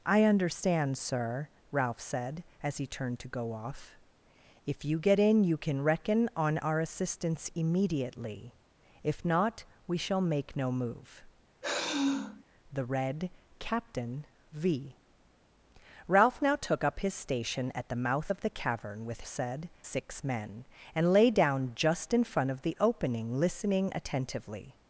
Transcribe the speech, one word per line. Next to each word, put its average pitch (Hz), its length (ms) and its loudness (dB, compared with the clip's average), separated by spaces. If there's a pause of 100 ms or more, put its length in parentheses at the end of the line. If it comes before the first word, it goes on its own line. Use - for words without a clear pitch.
"I 208 180 6
understand, 175 720 2
sir," 123 520 -4 (220)
Ralph 127 300 -2
said 135 420 -6 (200)
as 147 140 -4
he 139 100 -4
turned 123 320 -6
to - 80 -12
go 117 260 -6
off. 113 440 -10 (680)
"If - 180 -4
you 156 160 0
get 196 200 4
in 214 240 6
you 165 140 4
can 139 260 -2
reckon 214 520 2
on 156 240 0
our 156 200 -2
assistance 165 760 -4
immediately; 135 1000 -2 (480)
if 151 200 -2
not, 175 400 0 (220)
we 175 120 -2
shall 190 240 -2
make 156 340 0
no 131 160 0
move." 123 520 -6 (1500)
THE 135 120 -2
RED 135 460 -2 (280)
CAPTAIN., 135 640 -4 (260)
V. 151 460 -2 (1120)
Ralph 202 320 6
now 285 160 4
took - 260 0
up 143 160 0
his 196 160 -2
station 127 600 -4
at - 140 -6
the 120 60 -4
mouth 127 380 0
of 190 100 -2
the 220 100 -2
cavern 113 540 -4
with 117 220 -8
said 139 420 -6 (120)
six - 420 -8
men, 110 440 -6 (260)
and 170 200 4
lay 220 180 8
down 139 420 2
just 160 400 0
in 240 100 4
front 135 280 0
of 131 100 -6
the 165 180 -2
opening 127 600 0
listening 190 560 0
attentively. 131 800 -6 (140)